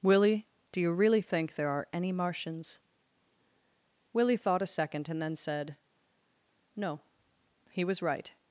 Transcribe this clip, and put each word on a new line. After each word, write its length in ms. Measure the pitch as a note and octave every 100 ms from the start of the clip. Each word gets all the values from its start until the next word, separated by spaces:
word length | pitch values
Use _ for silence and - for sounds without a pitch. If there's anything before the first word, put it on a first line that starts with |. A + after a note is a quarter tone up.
Willie, 440 | F#3+ G3 G#3 G#3+ - _ _
do 100 | F#3
you 100 | F3
really 300 | F3 G#3+ A3
think 340 | F#3+ E3+ D#3+
there 140 | - D3
are 160 | C#3+ -
any 180 | E3+ F#3
Martians?" 680 | F3+ F3+ E3+ E3 E3 E3 - _ _ _ _ _ _ _ _ _ _ _ _ _
Willie 240 | A3+ B3 A#3
thought 240 | G3+ F#3
a 40 | F#3+
second 440 | - D3+ D3+ D3+
and 120 | D#3+
then 140 | D#3+ D#3+
said, 400 | - D3 D3 C#3+ _ _ _ _ _ _ _ _ _
"No." 260 | - G3 D3 _ _ _ _ _ _ _
He 120 | -
was 200 | F3+ F#3+
right. 280 | E3+ C#3 - _ _